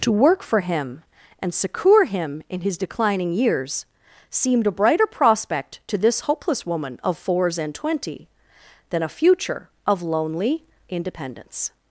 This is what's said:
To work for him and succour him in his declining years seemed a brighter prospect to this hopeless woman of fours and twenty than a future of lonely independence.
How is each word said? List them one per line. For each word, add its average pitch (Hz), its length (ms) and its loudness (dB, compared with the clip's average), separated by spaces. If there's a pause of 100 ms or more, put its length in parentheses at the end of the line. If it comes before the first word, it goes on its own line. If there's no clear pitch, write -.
To 233 100 0
work 277 320 4
for 208 180 0
him 156 420 -4 (360)
and 180 140 -2
succour 392 520 4
him 160 440 -6
in 180 120 -6
his 180 160 -4
declining 190 540 -2
years 170 540 -2 (440)
seemed 247 360 0
a 208 60 2
brighter 247 340 4
prospect 220 840 0
to 208 100 -2
this 214 240 2
hopeless - 440 -2
woman 151 380 -4
of 175 140 -2
fours 175 400 0
and 151 180 -6
twenty - 520 -6 (640)
than 165 140 -2
a 156 60 -4
future - 600 0 (160)
of 196 160 2
lonely 165 640 -2 (260)
independence. 160 840 -8 (180)